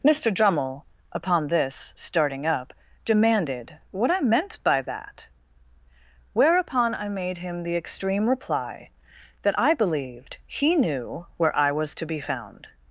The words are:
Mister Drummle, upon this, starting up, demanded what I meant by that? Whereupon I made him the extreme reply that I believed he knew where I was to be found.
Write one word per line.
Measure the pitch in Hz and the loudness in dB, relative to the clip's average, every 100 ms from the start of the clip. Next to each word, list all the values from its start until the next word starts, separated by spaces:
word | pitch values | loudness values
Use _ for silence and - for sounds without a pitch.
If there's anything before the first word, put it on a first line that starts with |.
Mister | 277 294 226 | 4 4 0
Drummle, | 196 214 165 131 131 - _ _ | 2 2 2 -2 -8 -16 _ _
upon | 175 190 175 147 | -8 0 0 2
this, | 165 135 - - | 0 0 -4 -8
starting | - - 170 147 135 151 | -6 -2 0 0 0 0
up, | 143 127 - _ - | 0 -4 -20 _ -10
demanded | - 214 226 220 151 123 120 156 - | 0 4 4 2 0 -4 -8 -18 -12
what | 190 254 | -2 0
I | 370 | 2
meant | 262 233 392 - | 2 2 0 -2
by | 170 139 | 2 2
that? | 127 117 - - - _ _ _ - - _ - - - _ | 0 -8 -10 -18 -20 _ _ _ -20 -20 _ -20 -20 -20 _
Whereupon | 214 294 359 349 254 233 | 2 4 4 2 0 0
I | 220 208 | -2 -4
made | 196 180 175 | -4 -4 -6
him | 180 175 | -6 -6
the | 170 | -2
extreme | 170 - - 190 196 220 | -2 -2 -4 -2 0 2
reply | 254 - 143 123 - - _ _ - - _ | 0 0 -2 -2 -10 -18 _ _ -20 -20 _
that | 196 - | -2 2
I | 247 | 0
believed | 320 190 156 131 120 - - | 2 2 0 -4 -10 -16 -18
he | - - 285 | -12 0 2
knew | 349 190 135 113 143 175 - | 4 2 0 -4 -8 -12 0
where | 160 - | 0 2
I | 143 | 0
was | 147 151 | 2 -2
to | - | -4
be | 156 156 | -6 -6
found. | 139 127 104 98 - _ _ | -4 -6 -8 -16 -20 _ _